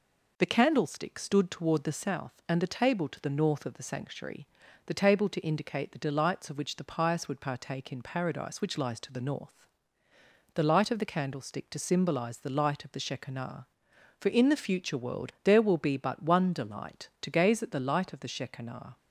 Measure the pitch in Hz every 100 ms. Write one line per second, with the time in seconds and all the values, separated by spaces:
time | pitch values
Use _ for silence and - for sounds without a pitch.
0 | _ _ _ _ 180 - 262 285 165 -
1 | - - - 202 185 - 160 156 147 -
2 | 202 175 - _ - 170 180 - 254 220
3 | 147 - 143 139 156 147 - - - 139
4 | - - - - - _ - - - 160
5 | 202 202 208 - 160 156 - 139 - -
6 | 151 147 160 190 - 143 147 - 147 -
7 | 165 170 - 135 139 127 - 135 - 127
8 | - 175 175 139 - - 202 - 127 117
9 | - 127 127 139 - _ _ _ _ _
10 | _ _ _ _ _ - 156 165 214 220
11 | 208 - 139 139 - 139 _ 147 - 180
12 | 180 135 117 117 139 135 147 143 139 135
13 | - 131 - 131 127 - 127 _ _ _
14 | - _ 202 240 262 294 - 185 - 139
15 | 123 - - _ - 214 214 165 147 135
16 | 135 - 151 180 185 165 104 104 82 -
17 | - _ - 165 190 226 226 139 131 160
18 | 190 143 127 - 123 - 117 117 - 123
19 | _